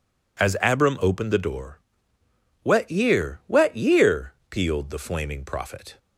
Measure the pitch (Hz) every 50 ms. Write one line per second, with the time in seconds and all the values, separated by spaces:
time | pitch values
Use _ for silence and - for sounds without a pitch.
0 | _ _ _ _ _ _ _ - 101 101 95 - - 117 123 131 147 143 135 -
1 | 95 95 92 - 113 110 104 101 82 82 65 64 65 69 73 _ _ _ _ _
2 | _ _ _ _ _ _ _ _ _ _ _ _ _ 127 190 - - - 160 190
3 | 240 247 185 101 82 85 - - _ - - 285 320 - - 110 143 269 359 339
4 | 233 110 82 69 64 - _ _ _ _ - 104 90 80 76 73 71 71 76 73
5 | - - 90 80 76 71 71 67 67 - - 65 62 - - - - - - _
6 | _ _ _